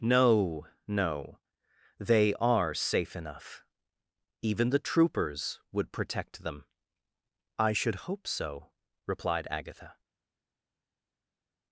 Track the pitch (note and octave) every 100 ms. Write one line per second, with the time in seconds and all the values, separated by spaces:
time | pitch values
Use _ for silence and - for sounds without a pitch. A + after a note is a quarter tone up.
0 | A2+ B2+ B2+ A2 F#2 D#2 - _ - G#2
1 | F2+ D2+ - - _ _ _ _ _ _
2 | G#2 A2+ G#2+ - A#2+ A2+ E2+ D2 - G2+
3 | E2+ F2 D#2 D2 - - _ _ _ _
4 | _ _ _ _ A2 G2+ A#2+ C#3 - E3+
5 | E3 - D#2+ D2 - - _ G2+ F#2 -
6 | G2+ G#2 - - F2 D2 - _ _ _
7 | _ _ _ _ _ - A2 G#2+ A#2+ G2
8 | - G3 - - D#2 C#2+ - _ _ _
9 | - F#2+ F#2 E2+ D#2 D#2 D#2 - D#2 -
10 | _ _ _ _ _ _ _ _ _ _
11 | _ _ _ _ _ _ _